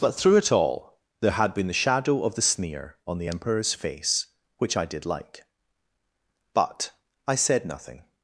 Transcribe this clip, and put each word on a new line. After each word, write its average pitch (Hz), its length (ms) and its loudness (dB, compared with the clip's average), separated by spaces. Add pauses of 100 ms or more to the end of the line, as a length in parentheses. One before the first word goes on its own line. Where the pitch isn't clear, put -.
But 135 140 2
through 190 220 6
it 196 140 4
all 80 460 2 (240)
there 107 100 4
had 104 220 2
been 95 140 -2
the 90 60 -4
shadow 135 500 0
of 104 100 0
the - 80 -4
sneer 73 640 -4
on 87 140 -4
the 87 100 -4
emperor's 110 460 -2
face - 540 -6 (280)
which - 220 -2
I 85 80 0
did 80 180 -8
like. - 400 -8 (1080)
But - 380 -2 (360)
I 135 80 0
said 127 300 0
nothing. - 380 -14 (200)